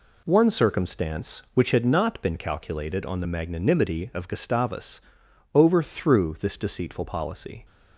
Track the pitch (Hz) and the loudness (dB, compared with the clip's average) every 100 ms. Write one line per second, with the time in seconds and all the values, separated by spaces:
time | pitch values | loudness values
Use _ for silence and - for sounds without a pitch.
0 | _ _ - 196 226 - 110 98 90 - | _ _ 2 4 4 4 2 2 -4 -4
1 | 80 78 - - _ - 123 123 120 160 | -4 -4 -6 -14 _ 2 4 2 4 2
2 | 226 - 95 80 - 76 - 76 76 92 | 0 -2 -6 -4 -6 -6 -6 -6 -4 -4
3 | 76 92 85 85 82 85 104 175 92 82 | -4 -4 -4 -4 -4 -2 0 2 0 -2
4 | 82 90 90 - - 120 123 - - - | -6 -8 -8 -8 -2 -2 -2 -6 -12 -18
5 | _ _ _ _ _ 143 165 175 151 - | _ _ _ _ _ 4 6 4 -2 -4
6 | 160 117 82 78 98 - 104 - 85 - | 4 4 4 -2 -6 -4 -6 -4 -8 -8
7 | 82 85 78 - - 117 - _ _ | -6 -6 -6 -8 -12 -16 -20 _ _